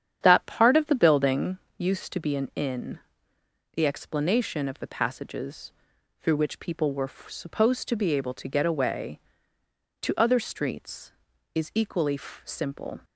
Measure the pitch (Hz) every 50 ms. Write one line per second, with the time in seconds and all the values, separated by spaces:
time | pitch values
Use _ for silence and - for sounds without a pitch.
0 | _ _ _ _ - 185 180 - _ - - - 220 247 262 311 302 - 285 240
1 | 170 160 151 139 143 135 131 139 156 180 185 - _ _ _ _ 175 180 196 -
2 | - - - 180 151 147 143 139 135 - _ 156 151 135 127 123 - 135 147 -
3 | _ _ _ _ _ _ _ _ _ _ _ _ _ _ _ - 160 143 139 -
4 | - _ - 147 147 170 214 247 226 - - 151 143 139 131 - 120 - - -
5 | 120 120 - - - - - 110 127 139 156 - - - _ _ _ _ _ _
6 | _ _ _ _ - 165 156 147 151 147 - _ - - 160 - 156 147 135 143
7 | 135 135 - - - - - - - 175 - - 214 240 254 - - - 240 208
8 | 214 170 147 139 131 127 127 - - 143 139 143 151 170 165 147 131 113 107 117
9 | 117 - 151 - _ _ _ _ _ _ _ _ _ _ _ _ _ _ _ _
10 | - - - - 226 233 254 240 - - - - 147 131 80 73 _ - - -
11 | - - _ _ _ _ _ _ _ _ _ 160 156 - _ 226 220 _ - 180
12 | 151 147 143 143 - - - - - - - - 151 139 143 - - - - 254
13 | - _ _